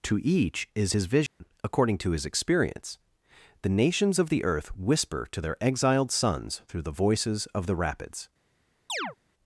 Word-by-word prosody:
To 105 - +1
each 175 +6 +1
is 100 -4 +1
his 100 -2 +1
vision, 145 - 0 0.2
according 115 - +2
to 90 0 -2
his 80 -3 -2
experience. 75 - 0 0.6
The 100 - 0
nations 180 - +3
of 180 -4 +3
the 155 - +1
earth 75 0 -2
whisper 135 +12 0
to - - -5
their - - -4
exiled 130 0 +3
sons 95 - 0
through - - -7
the 80 - -7
voices 105 +4 +1
of 100 -4 -5
the 100 -3 0
rapids. 85 -4 -5
105 Hz, 160 wpm, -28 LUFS, 95-135 Hz, 0.6 s, nations